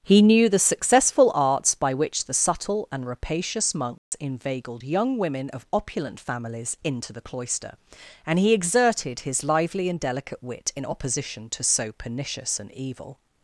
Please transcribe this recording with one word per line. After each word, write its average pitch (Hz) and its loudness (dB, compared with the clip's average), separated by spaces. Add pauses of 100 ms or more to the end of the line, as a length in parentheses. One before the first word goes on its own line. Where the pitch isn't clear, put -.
He 208 10
knew 226 8
the 190 4
successful - 4
arts 139 2
by 135 0
which 143 -2
the 135 -8
subtle - -2
and 131 -6
rapacious 156 -4
monks 123 -6
inveigled 127 -8
young 208 0
women 139 -4
of - -12
opulent 185 -6
families 117 -8
into 127 -4
the 117 -14
cloister; - -8 (520)
and 165 2
he 214 6
exerted 208 2
his 135 -4
lively 165 0
and 175 -4
delicate 131 -6
wit - -6
in 139 -8
opposition 120 -6
to - -8
so 110 0
pernicious 123 -8
an 104 -14
evil. 131 -12 (260)